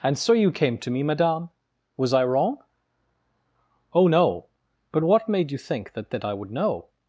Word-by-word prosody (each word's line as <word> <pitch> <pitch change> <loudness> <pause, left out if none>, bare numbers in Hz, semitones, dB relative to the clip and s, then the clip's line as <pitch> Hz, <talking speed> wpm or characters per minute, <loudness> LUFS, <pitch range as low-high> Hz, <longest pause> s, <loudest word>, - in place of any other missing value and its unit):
"And 135 +2 +1
so 230 - +3
you 210 -5 +4
came 140 -6 0
to 125 - -6
me, 130 +3 -2
madame?" 165 +2 0 0.5
"Was 130 -1 -1
I 130 -1 +5
wrong?" 135 - +1 1.4
"Oh, 180 +2 +6
no! 165 - +2 0.4
But 155 - 0
what 220 +7 +3
made 180 -9 0
you 140 - -4
think - - -7
that - - -9
that - - -6
I 105 0 -3
would 100 +1 -9
know?" - - -3
155 Hz, 185 wpm, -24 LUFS, 130-180 Hz, 1.4 s, Oh